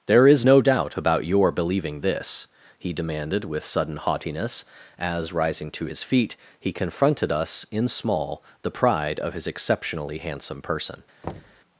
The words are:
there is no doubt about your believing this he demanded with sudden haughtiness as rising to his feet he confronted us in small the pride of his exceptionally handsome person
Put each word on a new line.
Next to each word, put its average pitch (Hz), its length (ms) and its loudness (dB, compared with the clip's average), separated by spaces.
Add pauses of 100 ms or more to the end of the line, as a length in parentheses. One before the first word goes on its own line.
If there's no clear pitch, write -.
there 120 200 8
is 135 200 6
no 135 160 8
doubt 113 340 0
about 80 300 2
your 92 260 4
believing 82 480 -2
this - 480 -4 (320)
he - 140 -4
demanded 80 500 -2
with 76 220 -6
sudden 78 320 -2
haughtiness 78 640 -4 (340)
as 85 360 -4
rising 80 380 -2
to - 160 -8
his 76 180 -8
feet 120 320 0 (240)
he 95 120 -2
confronted 101 600 0
us 80 400 -2
in 110 160 0
small 78 560 -2 (180)
the - 80 -4
pride 78 500 0
of 82 140 -4
his 85 140 -8
exceptionally 78 720 -4
handsome 71 420 -8
person - 400 -6 (800)